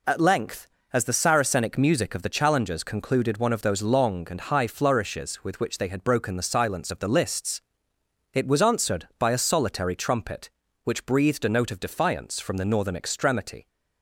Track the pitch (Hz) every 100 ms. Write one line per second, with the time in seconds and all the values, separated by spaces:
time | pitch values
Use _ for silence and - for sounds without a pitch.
0 | - 139 165 185 107 - - _ _ 127
1 | 117 120 170 156 135 131 110 - 143 151
2 | 98 92 95 - 147 143 98 82 - 107
3 | - 131 117 107 120 113 107 101 104 131
4 | 120 90 82 90 - 147 117 - 143 127
5 | 98 - 69 - 98 - 120 - 95 95
6 | - 120 - 90 - 120 117 92 - 95
7 | 95 147 135 - - - _ _ _ _
8 | _ _ _ 131 127 143 214 226 - 90
9 | - _ 117 123 - 170 110 - 90 90
10 | - 120 - - - _ _ _ - 117
11 | - 135 147 139 110 117 120 98 92 -
12 | 170 90 55 - - 95 95 110 98 90
13 | - - 143 120 - - _ _ _ _